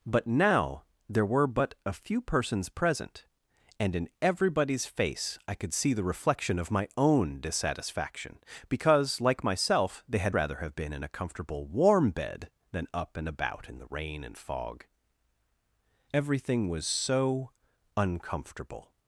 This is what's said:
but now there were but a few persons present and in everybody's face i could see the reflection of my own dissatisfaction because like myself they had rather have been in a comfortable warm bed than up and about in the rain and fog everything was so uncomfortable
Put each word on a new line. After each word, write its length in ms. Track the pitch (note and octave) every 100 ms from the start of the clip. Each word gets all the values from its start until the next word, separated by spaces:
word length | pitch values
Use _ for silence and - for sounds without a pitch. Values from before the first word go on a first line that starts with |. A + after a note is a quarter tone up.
but 200 | - A2+
now 580 | A2+ B2 G3+ D#3+ C#2+ C#2 _ _ -
there 180 | G#2+
were 220 | G2+ B2+ C#3+
but 280 | A#2 C#3 -
a 80 | -
few 280 | - - A3+
persons 480 | - D3 A#2 G#2 F2+
present 580 | - F3 D3+ - - _ _ _ _ _ _
and 160 | G2+
in 140 | F2 E2 _
everybody's 640 | F3+ F3+ F#3+ D3+ C#3 C3
face 520 | - - F2+ - - - -
i 80 |
could 180 | G2 F#2
see 200 | - C#3+
the 100 | A2
reflection 540 | F2+ - - C#3 - F2+
of 140 | E2+
my 160 | G#2 G2+ -
own 420 | D3 D3 D#2+ C#2
dissatisfaction 1000 | D#2 - D#2+ C2+ - - C#2+ - - - - - -
because 540 | B2+ D#3+ D3+ C3+ -
like 220 | B2 C3
myself 600 | A#2 F#2+ - F#3 F#2+ - -
they 80 | G#2+
had 180 | F#2
rather 240 | F#2 D2+ C#2+
have 200 | D#2+ D2
been 160 | D2+
in 100 | D2
a 60 | D2
comfortable 580 | - F2+ - E2 D2 C#2+
warm 440 | F#2+ F#3 G3+ B2+
bed 400 | D#2+ A#1+ G1+ - _ _
than 140 | F2 D#2+
up 220 | F2 D#2+ E2
and 120 | D#2+
about 400 | D2 C2+ - -
in 100 | B1
the 100 | B1
rain 340 | C#2+ D#2 D2+
and 140 | B1 A1+
fog 460 | - C2 A#1 A#1 - _ _ _ _ _ _ _ _ _ _ _ _
everything 560 | D3 C#3+ C#3 - B2 F#2+
was 180 | E2 -
so 640 | - - C3 C3 C3 C3 _ _ _ _ -
uncomfortable 1000 | G2+ F2 - D#2+ - - - A1+ - _